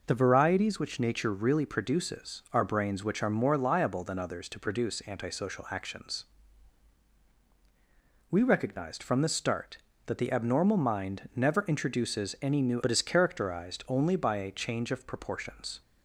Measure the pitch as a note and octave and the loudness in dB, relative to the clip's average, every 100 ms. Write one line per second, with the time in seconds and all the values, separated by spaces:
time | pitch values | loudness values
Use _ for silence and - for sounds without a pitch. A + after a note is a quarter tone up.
0 | - B2+ B2+ B2+ D#3 F#3 G#3+ G3 D3 - | 0 4 8 8 8 6 2 0 -6 0
1 | A#2 A#2 A#2 G2 A#2 D3+ C#3 - G2 D#3+ | 0 0 -2 0 2 2 0 -2 0 -2
2 | - - - - _ A#2+ G2 G#2+ G2+ F#2+ | -2 -10 -12 -16 _ 0 2 0 0 -2
3 | G#2+ - G#2+ G#2+ B2+ D3 B2+ E3+ C3+ F#2+ | -2 -2 -2 2 2 2 2 0 0 -2
4 | F2+ F#2 F2 F2 - - - G2+ A2+ - | -4 -6 -6 -8 -10 -8 -4 -2 -2 -4
5 | - F#2+ F2+ - G2 - - F#2+ - - | -10 -8 -8 -8 -8 -8 -8 -8 -8 -14
6 | - - - - - - - _ _ _ | -10 -12 -12 -20 -20 -20 -20 _ _ _
7 | _ _ _ _ _ _ _ _ _ _ | _ _ _ _ _ _ _ _ _ _
8 | _ _ _ F3 B3+ G3 G2+ - D#2+ - | _ _ _ 2 4 2 0 -6 -10 -12
9 | - B2+ D#3 - - F#2 - - _ _ | 0 2 2 0 0 0 -4 -16 _ _
10 | - A2+ B2 B2+ A#2 C3 F#3+ G#3+ B2+ G#2 | -8 -2 0 0 2 4 4 4 2 0
11 | F#2+ G2 - - C3 D#3+ G3+ D3+ C#3 B2 | -4 -6 -8 0 2 2 0 -2 0 0
12 | A2+ - G2 - C#3 C#3+ B2+ A#2+ B2 A2+ | -2 -2 -4 -4 0 2 2 2 2 2
13 | - F3 F3+ - G2 F2 F2+ - - C3 | 2 2 2 0 -4 -4 -10 -12 -2 0
14 | D#3 F#3 B2+ G#2 G2 - - A#2 A#2 C3 | 2 2 0 0 -4 -6 -6 -4 -4 -4
15 | - - - F#2+ - - - - _ _ | -6 -10 -6 -6 -8 -12 -14 -14 _ _